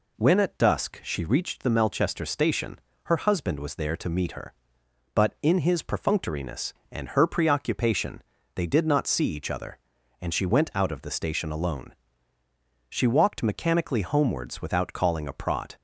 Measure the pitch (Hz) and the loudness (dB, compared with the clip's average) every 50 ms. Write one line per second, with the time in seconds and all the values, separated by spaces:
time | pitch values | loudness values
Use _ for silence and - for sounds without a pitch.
0 | _ _ _ - 107 131 180 208 202 - _ _ 120 107 80 69 - - - - | _ _ _ 2 4 4 4 4 2 0 _ _ 4 4 4 2 -2 -10 -10 -14
1 | - - - - 85 80 110 170 180 - - - - 131 113 117 110 107 - - | -10 -8 -6 -4 0 2 2 2 2 -2 -10 -4 0 2 4 4 4 2 2 0
2 | 104 90 - - - - - - 151 170 - - - 53 - - _ _ _ _ | -2 -2 0 -6 -6 -6 -2 0 0 0 0 -2 -6 -8 -10 -14 _ _ _ _
3 | _ - 170 160 - 208 208 165 - 92 78 69 71 73 - - 78 76 80 - | _ 0 0 2 4 2 2 2 0 -2 -2 -2 -4 -6 -4 -4 -2 -2 -2 -2
4 | - 87 82 90 90 80 - - - - _ _ _ _ _ _ _ _ _ _ | -2 -2 0 0 0 -2 -4 -10 -12 -14 _ _ _ _ _ _ _ _ _ _
5 | _ _ _ - 110 107 _ _ - 151 180 185 131 170 180 165 - - - - | _ _ _ 4 4 4 _ _ 0 2 2 4 2 2 0 0 -2 -4 -6 -2
6 | - - 208 202 - - 78 71 67 62 57 - - - - _ _ _ - 73 | 0 0 0 0 -2 -2 -4 -4 -6 -6 -8 -8 -10 -10 -12 _ _ _ -8 -8
7 | 69 - - 135 156 165 - - 165 160 143 143 _ - 104 - 117 117 107 - | -8 -2 2 2 2 2 2 0 2 2 0 0 _ -4 -2 0 0 0 0 0
8 | - 69 50 - _ _ _ _ _ _ _ - 90 82 85 156 160 156 147 135 | -4 -6 -10 -12 _ _ _ _ _ _ _ -4 -2 4 4 4 4 4 2 2
9 | - - - - 160 110 78 71 - - 73 58 55 52 - _ _ _ _ _ | 2 -2 -2 0 0 0 -2 -4 -6 -6 -6 -6 -6 -10 -12 _ _ _ _ _
10 | _ _ _ _ - 87 80 - 98 90 104 139 156 - - 98 98 80 78 71 | _ _ _ _ -6 -4 -2 -2 0 4 4 4 2 2 0 0 0 0 -2 -6
11 | - 73 - - - 80 76 - - 78 78 78 85 87 76 65 - - - _ | -6 -8 -6 -4 -2 -2 -2 -2 -4 -4 -2 -2 0 -2 -2 -4 -6 -12 -18 _
12 | _ _ _ _ _ _ _ _ _ _ _ _ _ _ _ _ _ _ - - | _ _ _ _ _ _ _ _ _ _ _ _ _ _ _ _ _ _ -4 0
13 | 131 120 117 143 180 208 - - - 107 98 - - 165 165 170 165 - 135 110 | 0 2 4 4 2 2 0 0 -2 -2 -2 0 0 0 0 0 0 0 -2 -2
14 | 92 - - 147 151 123 80 64 62 - - - - 80 - 90 90 - _ - | 0 0 2 2 2 2 0 -4 -6 -10 -10 -10 -6 -2 0 -2 -2 -2 _ 0
15 | 92 87 85 80 76 71 69 - - 90 73 62 50 - - _ | 0 0 0 0 -4 -6 -8 -6 -2 -2 -2 -2 -4 -10 -14 _